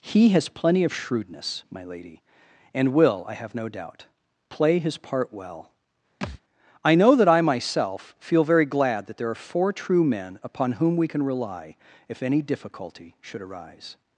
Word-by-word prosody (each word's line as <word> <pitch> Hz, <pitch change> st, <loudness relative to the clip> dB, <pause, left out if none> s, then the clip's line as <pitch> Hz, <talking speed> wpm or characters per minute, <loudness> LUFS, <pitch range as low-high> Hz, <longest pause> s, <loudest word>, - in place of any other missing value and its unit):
"He 225 Hz, +2 st, +5 dB
has 170 Hz, -6 st, +2 dB
plenty 175 Hz, +2 st, +1 dB
of 160 Hz, -, -1 dB
shrewdness, 115 Hz, -4 st, -6 dB
my 95 Hz, 0 st, -15 dB
lady, 85 Hz, -2 st, -16 dB, 0.5 s
and 130 Hz, 0 st, +1 dB
will, 160 Hz, +2 st, +4 dB
I -, -, -9 dB
have 115 Hz, -3 st, -12 dB
no 115 Hz, -1 st, -7 dB
doubt, 105 Hz, -3 st, -14 dB, 0.4 s
play 160 Hz, +3 st, +2 dB
his 160 Hz, -2 st, -4 dB
part 130 Hz, -5 st, -5 dB
well. 95 Hz, -4 st, -15 dB, 1.1 s
I 155 Hz, -, +5 dB
know 220 Hz, +11 st, +8 dB
that 215 Hz, -9 st, +5 dB
I 165 Hz, 0 st, +7 dB
myself 140 Hz, -6 st, -2 dB
feel 165 Hz, -1 st, +2 dB
very 165 Hz, 0 st, +4 dB
glad 135 Hz, -8 st, -1 dB
that 110 Hz, -, -16 dB
there 115 Hz, -, -4 dB
are 115 Hz, -, -4 dB
four 180 Hz, -, -2 dB
true 180 Hz, -3 st, 0 dB
men 95 Hz, -, -3 dB
upon 130 Hz, -2 st, -4 dB
whom 165 Hz, +4 st, 0 dB
we 165 Hz, -1 st, +1 dB
can 150 Hz, -1 st, -3 dB
rely 110 Hz, -, -6 dB, 0.3 s
if -, -, -11 dB
any 140 Hz, +4 st, +1 dB
difficulty 140 Hz, -, -10 dB
should -, -, -13 dB
arise." -, -, -15 dB
140 Hz, 175 wpm, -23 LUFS, 110-165 Hz, 1.1 s, know